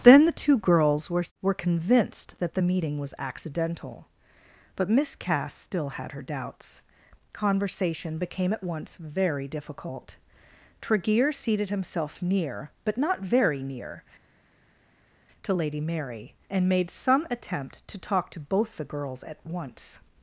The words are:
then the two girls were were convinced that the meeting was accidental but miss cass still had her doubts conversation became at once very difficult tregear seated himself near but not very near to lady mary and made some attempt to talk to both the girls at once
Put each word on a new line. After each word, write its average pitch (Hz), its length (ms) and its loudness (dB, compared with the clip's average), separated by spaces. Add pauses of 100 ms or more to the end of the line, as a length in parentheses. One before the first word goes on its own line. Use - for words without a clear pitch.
then 285 220 12
the 339 60 4
two 285 260 2
girls 156 540 4
were 175 120 0 (200)
were 190 100 2
convinced 175 840 0
that 175 160 -4
the 180 80 2
meeting 170 360 0
was 143 200 -6
accidental 143 880 -6 (680)
but 175 140 0
miss 254 260 4
cass 143 400 -2
still 151 360 -4
had 131 220 -10
her 139 100 -10
doubts 135 580 -8 (540)
conversation 190 840 0
became 180 360 -2
at - 100 -6
once 165 320 -6
very 156 500 -2
difficult 139 720 -10 (640)
tregear 226 540 2
seated 208 340 -2
himself 180 540 -4
near 160 480 -2 (160)
but 208 100 0
not 302 240 0
very 185 420 2
near 123 420 -8 (1400)
to 202 100 0
lady 151 300 0
mary 135 540 -6 (120)
and 185 220 0
made 185 220 2
some 277 400 2
attempt 151 560 -8
to - 100 -12
talk 185 320 -2
to - 100 -12
both 190 380 -2
the 151 80 -6
girls 139 380 -8
at - 200 -14
once 160 580 -8 (220)